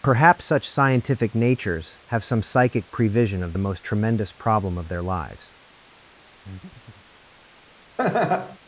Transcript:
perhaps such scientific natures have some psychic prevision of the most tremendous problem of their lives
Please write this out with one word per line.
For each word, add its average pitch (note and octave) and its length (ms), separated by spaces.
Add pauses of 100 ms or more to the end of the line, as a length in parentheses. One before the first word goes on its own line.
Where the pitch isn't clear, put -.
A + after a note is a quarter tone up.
perhaps C#3+ 420
such - 260
scientific C3 640
natures A2+ 680
have A2+ 180
some A#2 180
psychic B2 520
prevision G#2 500
of E2+ 100
the F#2 60
most G2 260
tremendous G#2+ 480
problem G2 460
of E2 120
their F2 120
lives E2+ 540 (3250)